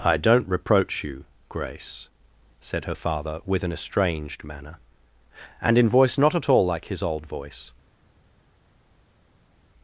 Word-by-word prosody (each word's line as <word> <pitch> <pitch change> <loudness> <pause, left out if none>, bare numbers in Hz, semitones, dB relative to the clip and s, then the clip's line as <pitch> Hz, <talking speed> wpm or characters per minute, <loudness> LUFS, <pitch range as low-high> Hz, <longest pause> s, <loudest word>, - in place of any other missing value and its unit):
"I 85 -2 +4
don't 115 +9 +4
reproach 90 -1 +1
you, 70 -2 -9 0.2
Grace," - - -9 0.5
said - - -4
her - - -4
father, 80 -1 -4
with 95 -1 -1
an 90 - -2
estranged 80 -3 -2
manner, 75 +2 -13 0.8
and 115 +1 +4
in 115 -2 +6
voice 130 +2 +5
not 150 +3 +5
at 170 - -1
all 130 -8 +6
like 85 -2 -3
his - - -5
old 80 -2 -3
voice. 70 -3 -10
85 Hz, 135 wpm, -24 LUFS, 75-110 Hz, 0.8 s, in